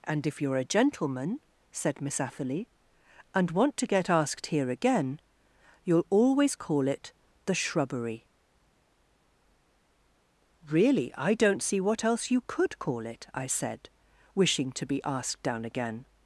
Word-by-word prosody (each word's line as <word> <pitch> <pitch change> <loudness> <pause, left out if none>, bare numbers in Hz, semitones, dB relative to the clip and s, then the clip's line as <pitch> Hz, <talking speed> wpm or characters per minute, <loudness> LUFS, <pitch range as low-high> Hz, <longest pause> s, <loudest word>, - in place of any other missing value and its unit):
"And 155 -2 -3
if 150 0 -3
you're 135 -2 0
a 130 - -1
gentleman," 185 - +1 0.3
said 155 -4 -3
Miss 140 +1 -2
Atherley, 145 - -5 0.6
"and 185 -3 +2
want 250 - +3
to 250 - 0
get 190 -4 +2
asked 160 -5 +2
here 145 -5 0
again, 150 - +1 0.6
you'll 170 -2 +3
always 270 +7 +5
call 145 -4 0
it 140 - -4 0.3
the 190 - +1
shrubbery." 125 -9 -2 2.4
"Really, 220 - +4
I 205 - +2
don't 205 -3 +4
see 200 -1 +1
what 215 +4 0
else 230 +2 +1
you 250 0 +3
could 355 +9 -2
call 120 -8 -4
it," 115 0 -12
I 130 +1 -5
said, - - -2 0.5
wishing 155 -8 +3
to - - -5
be 140 -1 -3
asked 130 -4 -3
down 115 -1 -3
again. 115 0 -6
155 Hz, 145 wpm, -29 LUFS, 130-210 Hz, 2.4 s, always